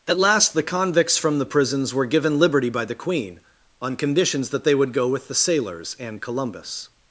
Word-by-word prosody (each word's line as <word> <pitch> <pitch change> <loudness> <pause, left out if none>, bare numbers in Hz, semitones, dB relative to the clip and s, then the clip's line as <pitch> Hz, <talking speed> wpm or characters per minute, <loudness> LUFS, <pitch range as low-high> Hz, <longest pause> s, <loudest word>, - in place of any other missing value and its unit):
At 175 - +1
last 210 +2 +5
the 155 - 0
convicts 175 -1 +2
from 155 -2 0
the 135 - -1
prisons 135 -2 0
were 135 0 0
given 155 +2 +1
liberty 145 -7 +3
by 120 -1 -4
the 120 +2 -8
Queen, 120 - -5 0.4
on 130 +1 -5
conditions 145 -2 0
that 140 - -5
they 150 - +4
would 135 -3 +1
go 125 - 0
with 135 +1 -4
the 135 - -9
sailors 125 - 0
and 110 -4 -11
Columbus. 125 -2 -8
140 Hz, 205 wpm, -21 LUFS, 125-160 Hz, 0.4 s, last